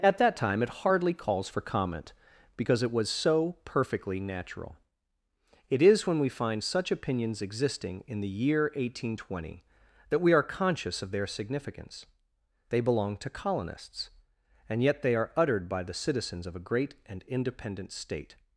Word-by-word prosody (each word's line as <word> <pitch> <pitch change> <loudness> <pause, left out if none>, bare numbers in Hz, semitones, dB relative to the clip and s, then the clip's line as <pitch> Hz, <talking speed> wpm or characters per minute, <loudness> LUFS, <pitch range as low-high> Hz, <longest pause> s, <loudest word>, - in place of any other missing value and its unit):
At 195 0 +7
that 240 -1 +6
time 100 +4 +1
it 120 - -4
hardly 190 -3 +4
calls 105 - -2
for 105 - -4
comment, 95 - -3 0.4
because 125 -2 +3
it 125 -2 +1
was 115 -3 +1
so 165 +4 +3
perfectly 100 -8 -1
natural. 95 -2 -8 0.9
It 135 - +2
is 210 0 +9
when 170 -4 +2
we 135 -2 +3
find 110 -4 -2
such 185 0 +1
opinions 115 - -2
existing 100 -3 -3
in 105 -1 -5
the 100 -1 -5
year 150 +6 +3
eighteen 120 -3 -3
twenty 85 -6 -9 0.5
that 150 - +3
we 170 -1 +7
are 150 -4 +8
conscious 170 - -1
of 100 - -7
their 100 0 -2
significance. 135 +9 -7 0.6
They 120 - +2
belong 110 -4 +1
to 100 - -8
colonists, - - -5 0.6
and 115 +3 0
yet 145 +1 +3
they 125 -4 +3
are 115 0 0
uttered 105 - +3
by 95 0 -2
the - - -7
citizens 85 +1 -2
of 90 - -9
a 90 +1 -12
great 135 +5 0
and 95 -4 -12
independent 125 -7 -5
state. - - -8
115 Hz, 170 wpm, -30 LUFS, 100-145 Hz, 0.9 s, is